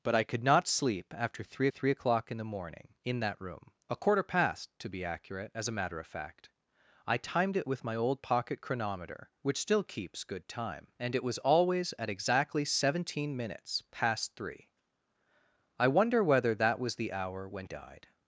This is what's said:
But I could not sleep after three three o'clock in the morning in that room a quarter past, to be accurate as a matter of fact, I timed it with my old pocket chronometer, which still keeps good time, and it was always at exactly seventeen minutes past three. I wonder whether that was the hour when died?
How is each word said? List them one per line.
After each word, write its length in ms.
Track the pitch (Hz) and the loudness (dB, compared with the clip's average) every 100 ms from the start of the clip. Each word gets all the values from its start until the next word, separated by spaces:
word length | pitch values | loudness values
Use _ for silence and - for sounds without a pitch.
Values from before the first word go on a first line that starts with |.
But 120 | - | 4
I 80 | 113 | 2
could 200 | 110 120 | 2 0
not 240 | 127 156 - | 6 6 6
sleep 460 | - 135 95 - | 2 2 0 -6
after 280 | 113 117 - | -4 -4 -4
three 240 | - - 135 | -12 2 0
three 240 | - 135 | 4 0
o'clock 420 | 135 127 117 - | 2 2 2 0
in 60 | 113 | -8
the 60 | |
morning 500 | 110 101 85 78 - _ | -6 -6 -8 -12 -18 _
in 160 | 123 123 | -4 -2
that 200 | 107 - | -2 -4
room 320 | 92 82 - _ _ | -8 -10 -16 _ _
a 60 | 123 | 0
quarter 260 | - 202 | 4 4
past, 480 | - 180 135 80 - _ | 2 2 2 0 -12 _
to 100 | 110 | -10
be 160 | 92 | -6
accurate 480 | 87 85 - 95 107 | -6 -6 -8 -10 -8
as 140 | 113 110 | -6 -4
a 100 | 110 | -4
matter 220 | 90 82 | -4 -6
of 60 | 80 | -8
fact, 420 | 85 78 - - _ _ _ _ _ - | -10 -10 -14 -20 _ _ _ _ _ -2
I 120 | 120 | -2
timed 400 | - 196 196 190 | 0 0 2 0
it 80 | 131 | -2
with 180 | 131 | -4
my 100 | 117 | -2
old 280 | 113 120 139 | 0 0 0
pocket 400 | - 123 - 131 | 0 0 0 -8
chronometer, 640 | - 127 104 95 82 - - _ | -4 -4 -2 -4 -8 -12 -14 _
which 180 | 139 139 | -2 -2
still 240 | - 208 | 2 0
keeps 400 | - - 87 - | 2 -8 -8 -10
good 240 | - 95 - | -8 -8 -8
time, 400 | - 113 73 78 _ | -6 -6 -6 -14 _
and 160 | 123 | -2
it 80 | 123 | 0
was 160 | 123 - | -2 0
always 520 | 131 156 180 180 180 - | 4 6 6 2 -2 -4
at 100 | 110 | -6
exactly 560 | 98 - 127 147 151 | -2 2 2 2 -2
seventeen 720 | 143 - 139 170 170 - 147 131 | 0 2 2 0 -4 -4 -4 -4
minutes 480 | 113 78 - - - | -6 -8 -6 -8 -8
past 440 | - 117 110 - | 0 0 2 -4
three. 360 | - 95 - - _ _ _ _ _ _ _ _ _ _ - | -8 -10 -10 -20 _ _ _ _ _ _ _ _ _ _ 0
I 100 | 127 | 2
wonder 360 | 151 226 240 | 4 4 2
whether 300 | 180 135 120 | 4 4 4
that 260 | 107 113 110 | 2 2 2
was 160 | 123 - | -4 -4
the 160 | 107 | -4
hour 340 | 95 92 95 95 | -4 -4 -6 -8
when 200 | 98 | -8
died? 440 | 95 73 67 71 - _ | -8 -10 -12 -18 -20 _